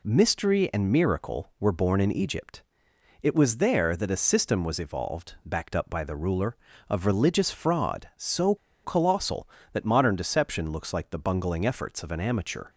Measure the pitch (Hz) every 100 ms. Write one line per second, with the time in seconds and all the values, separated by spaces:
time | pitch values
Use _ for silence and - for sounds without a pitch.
0 | 104 123 226 - 202 196 190 104 98 139
1 | 160 78 - 60 - _ 104 85 90 98
2 | 98 117 98 - - - _ _ _ _
3 | _ _ 147 156 135 113 208 160 82 87
4 | 98 95 - 220 - 101 82 80 80 67
5 | 60 85 - - 80 82 - 87 - 82
6 | 76 73 87 92 104 - _ - _ 101
7 | 98 98 147 175 185 - 165 170 82 -
8 | - _ - - 185 202 _ _ - 180
9 | 175 196 - - - - - - 107 120
10 | 127 92 90 160 147 - 80 78 - 87
11 | - 82 95 92 90 82 107 - - -
12 | 78 82 101 120 - - -